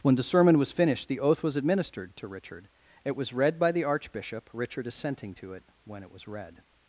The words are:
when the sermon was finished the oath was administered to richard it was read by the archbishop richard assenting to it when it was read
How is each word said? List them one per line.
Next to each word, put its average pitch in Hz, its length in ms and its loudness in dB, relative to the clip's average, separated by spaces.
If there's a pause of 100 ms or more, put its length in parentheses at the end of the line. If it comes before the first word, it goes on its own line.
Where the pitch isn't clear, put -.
when 135 140 6
the 127 80 0
sermon 175 340 6
was 139 140 2
finished 147 360 0
the 127 120 -4
oath 143 240 2
was 151 120 -2
administered 143 600 -2
to 113 100 -12
richard 95 420 -14 (360)
it 139 100 -2
was 127 180 -6
read 143 260 2
by 170 120 4
the 170 120 0
archbishop 139 680 -4
richard 120 360 -6
assenting 117 480 -8
to 95 180 -14
it 92 120 -14 (200)
when 101 200 -14
it 92 80 -20
was 95 140 -20
read 95 360 -12 (260)